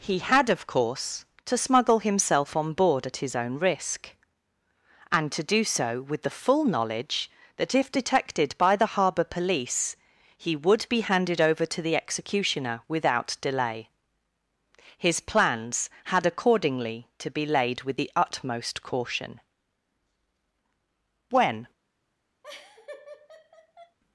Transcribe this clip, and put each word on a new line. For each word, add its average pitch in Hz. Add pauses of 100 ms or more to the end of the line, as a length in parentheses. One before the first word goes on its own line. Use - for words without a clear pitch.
He 190
had, 254
of 185
course, - (200)
to 240
smuggle 247
himself 196
on 156
board 151
at 131
his 135
own 123
risk, - (960)
and 156
to 170
do 214
so 123
with 139
the 139
full 302
knowledge 113 (280)
that -
if 262
detected 233
by 185
the 208
harbour 185
police 175 (400)
he 165
would 180
be 233
handed 180
over 160
to -
the 160
executioner 139
without 147
delay. 120 (1080)
His 170
plans 120 (180)
had 180
accordingly 131 (120)
to -
be 151
laid 131
with 131
the 135
utmost -
caution. - (1900)
When 131 (2500)